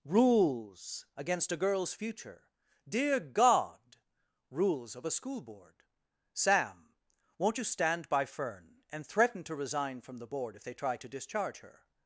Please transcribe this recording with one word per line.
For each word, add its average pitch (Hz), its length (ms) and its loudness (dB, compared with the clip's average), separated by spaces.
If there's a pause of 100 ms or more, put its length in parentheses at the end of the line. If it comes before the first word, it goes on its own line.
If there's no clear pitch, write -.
"Rules! 156 1000 2 (120)
Against 170 340 -4
a 175 60 -2
girl's 190 360 0
future! 208 580 -12 (360)
Dear 262 320 0
God! 160 760 2 (520)
Rules 139 460 0
of 123 100 -12
a 160 60 -2
school 262 300 -6
board! 101 420 -18 (500)
Sam! 143 640 0 (420)
Won't 214 220 2
you 262 60 -4
stand 170 440 0
by 139 200 2
Fern, 98 640 -8
and 151 160 -8
threaten 226 380 2
to 165 100 -6
resign 139 460 -4
from 127 160 -12
the 117 100 -10
board 120 280 -4
if 104 80 -20
they 123 120 -10
try 127 220 -4
to 120 120 -14
discharge 135 500 -6
her?" - 280 -20 (180)